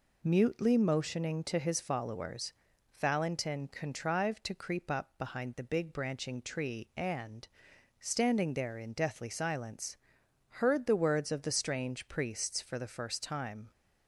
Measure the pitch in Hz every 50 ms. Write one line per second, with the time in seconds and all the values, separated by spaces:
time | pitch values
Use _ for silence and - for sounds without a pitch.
0 | _ _ _ _ - 160 170 185 220 247 - - 208 233 247 240 214 175 151 156
1 | 156 - - 170 165 160 156 160 160 - - 170 139 170 165 - - - 143 123
2 | 120 120 107 92 90 - - 123 - - _ _ _ _ _ _ _ _ _ -
3 | - 143 143 151 160 170 170 160 - 156 147 143 139 139 - - 160 147 131 -
4 | - 165 165 180 196 214 220 - _ - 190 _ - - 175 175 _ - 147 135
5 | - _ _ _ 131 120 - 127 127 123 120 - 123 - 151 165 170 160 - 147
6 | 135 131 135 127 - 135 127 123 - - - 170 151 131 117 113 110 _ _ -
7 | 175 185 175 131 113 113 107 113 - _ _ - - - - - _ _ _ _
8 | - - - - 233 247 240 214 185 156 135 135 131 117 113 113 113 113 113 -
9 | 160 - 113 - 120 113 - - 160 165 160 131 120 110 107 - - - - _
10 | _ _ _ _ _ _ _ _ _ _ - - 233 247 285 302 247 - 220 185
11 | 165 156 151 151 147 - 156 143 - 151 - - - - 139 131 127 127 127 -
12 | - _ - - 139 117 107 - - - - - - - 131 120 123 117 - -
13 | 120 113 - - - - 156 147 131 110 104 107 110 110 _ _ _ _ _ _
14 | _